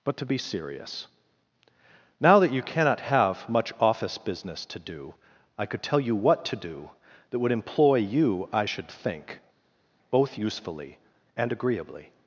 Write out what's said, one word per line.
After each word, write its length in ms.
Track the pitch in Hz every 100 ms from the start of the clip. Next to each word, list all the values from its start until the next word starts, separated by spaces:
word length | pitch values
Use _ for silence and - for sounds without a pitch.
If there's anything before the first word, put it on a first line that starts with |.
But 140 | - 135
to 80 |
be 120 | 131 131
serious: 680 | - 95 73 67 - - - _ _ _ _ _ _ _ _ - _ _
now 200 | 165 202
that 120 | 175
you 120 | 131
cannot 380 | - 160 151 120
have 460 | 117 135 98 92 -
much 240 | 117 - -
office 380 | 113 110 101 -
business 480 | - 90 92 78
to 140 | - -
do, 340 | 80 78 69 - _ _ _ -
I 80 | 104
could 160 | 107
tell 160 | - 147
you 160 | 123
what 280 | 107 117 175
to 100 | -
do, 340 | 110 90 73 76 _ _ - _
that 100 | 123
would 120 | 120
employ 440 | 117 - - 147 131
you, 520 | 101 135 147 90 -
I 140 | 110
should 240 | 101 - 87
think, 540 | - 113 80 - - _ _ _ _ _ _ _
both 280 | 127 139 -
usefully 600 | 107 - - 78 71 - _ _ _ -
and 160 | 117
agreeably. 600 | 117 123 104 73 69 76 _